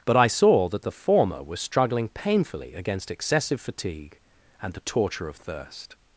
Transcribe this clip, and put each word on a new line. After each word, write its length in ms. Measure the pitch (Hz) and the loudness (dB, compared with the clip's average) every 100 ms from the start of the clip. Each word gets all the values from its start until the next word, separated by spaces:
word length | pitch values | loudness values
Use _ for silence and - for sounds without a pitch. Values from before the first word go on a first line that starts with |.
But 120 | - 123 | 4 6
I 100 | 117 | 4
saw 400 | - 208 135 90 | 6 6 6 2
that 120 | 104 | -2
the 100 | - | -6
former 520 | - - 196 104 69 | -6 2 4 4 -2
was 180 | 71 87 | -8 -10
struggling 480 | - 143 127 120 113 | -2 0 2 0 -4
painfully 680 | - 208 208 165 76 - | -6 0 2 0 -6 -10
against 380 | - 92 95 - | -8 -6 -6 -6
excessive 480 | 110 - 151 - 135 | -10 0 0 0 -4
fatigue 580 | - - 95 78 73 - _ _ _ _ | -4 -8 -8 -8 -14 -20 _ _ _ _
and 120 | 98 | -10
the 60 | - | -8
torture 460 | - 123 98 - 82 | -2 0 0 -2 -10
of 80 | |
thirst. 640 | 73 - 78 67 - - - _ | -10 -12 -12 -12 -18 -20 -20 _